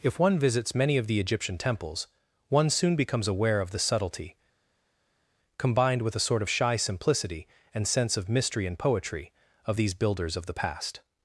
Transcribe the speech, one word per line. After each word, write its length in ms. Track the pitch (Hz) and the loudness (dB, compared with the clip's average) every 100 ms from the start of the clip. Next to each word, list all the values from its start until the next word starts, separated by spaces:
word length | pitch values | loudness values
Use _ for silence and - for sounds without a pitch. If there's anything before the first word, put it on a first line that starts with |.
If 160 | 135 - | 0 2
one 220 | 185 185 | 4 4
visits 340 | 139 117 110 | 4 2 0
many 240 | 123 139 139 | 0 2 2
of 80 | |
the 140 | 110 107 | 2 0
Egyptian 400 | 95 110 - 90 | 2 0 -2 -2
temples, 480 | 131 117 80 76 - _ _ _ _ | -2 -2 -4 -8 -10 _ _ _ _
one 220 | 143 156 | 4 4
soon 240 | - 175 | 4 2
becomes 320 | 165 131 123 104 | 2 2 0 0
aware 340 | 95 113 107 | 2 2 2
of 80 | 92 | 0
the 80 | 95 | -2
subtlety, 580 | - 113 95 - 82 _ _ _ _ _ _ _ _ _ _ _ _ - | 0 0 0 -6 -12 _ _ _ _ _ _ _ _ _ _ _ _ -2
combined 460 | 131 120 127 123 | 2 4 2 2
with 140 | 113 107 | -2 -2
a 100 | - | -2
sort 160 | 117 | 0
of 80 | 104 | 0
shy 280 | - 120 117 | 0 0 0
simplicity 720 | - 92 - 139 87 80 - _ _ | -2 -2 0 0 -2 -10 -14 _ _
and 140 | 110 104 | -4 -2
sense 320 | 131 117 - | 0 0 -2
of 100 | 92 | 0
mystery 380 | 123 117 113 92 | 0 0 -2 -4
and 120 | 87 | -2
poetry, 540 | 143 107 - 78 - _ _ _ - | 0 0 -2 -10 -12 _ _ _ -4
of 120 | 107 | 0
these 180 | 104 | 0
builders 440 | 90 110 95 85 90 | 0 -2 0 -4 -6
of 80 | 85 | -8
the 80 | |
past. 500 | - 87 73 - - _ _ | -6 -6 -6 -10 -12 _ _